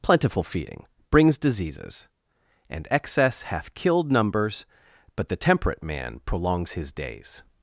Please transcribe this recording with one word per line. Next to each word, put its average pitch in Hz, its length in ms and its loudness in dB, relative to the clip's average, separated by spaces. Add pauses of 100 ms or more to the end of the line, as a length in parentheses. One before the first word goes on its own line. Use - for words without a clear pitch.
Plentiful 147 400 2
Feeding - 460 -8 (240)
brings 156 260 8
Diseases, 85 720 -4 (600)
and 80 200 -8
Excess 135 540 0
hath - 320 -8
killed 170 380 2
Numbers; 107 520 0 (520)
but 90 100 -4
the 90 80 -2
temperate 165 480 0
Man 65 420 -8
prolongs 87 480 -2
his 73 200 -8
Days. 60 500 -12 (200)